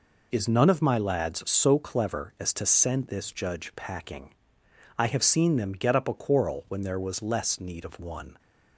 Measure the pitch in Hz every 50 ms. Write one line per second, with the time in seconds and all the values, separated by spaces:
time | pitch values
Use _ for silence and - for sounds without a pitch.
0 | _ _ _ _ _ _ - 113 - 117 113 120 131 180 190 147 156 139 123 113
1 | 104 98 92 85 82 82 80 - - - - - - 139 143 147 - - - 123
2 | 107 95 - 73 - - _ _ - - - - 104 - - - - 127 127 135
3 | 127 - 101 98 - - - - 98 92 87 82 - - _ - - - 95 85
4 | - - 73 71 67 - _ _ _ _ _ _ _ _ _ _ - - _ -
5 | 117 117 139 123 - - - 160 165 170 156 123 104 98 95 92 - 123 127 131
6 | 127 135 110 _ - - 143 139 107 82 69 71 - _ 98 95 98 95 92 95
7 | 95 92 90 - 107 107 117 110 - - - - 92 90 87 82 87 85 - -
8 | 82 85 80 73 71 71 - _ _ _ _ _ _ _ _